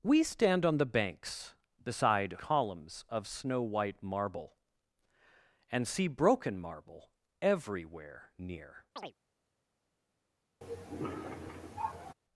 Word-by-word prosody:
We 295 +9 +7
stand 185 - +4
on 160 -3 +5
the 145 -1 +3
banks 110 -7 -2 0.3
beside 100 -4 +2
columns 95 - -1
of 110 -3 -4
snow 130 +1 -2
white 105 -4 -2
marble, 100 0 -5 1.1
and 125 -1 -1
see 190 - +1
broken 155 - +3
marble 85 -3 -14 0.3
everywhere 90 - -2
near. 90 -2 -12
110 Hz, 85 wpm, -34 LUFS, 90-150 Hz, 1.1 s, We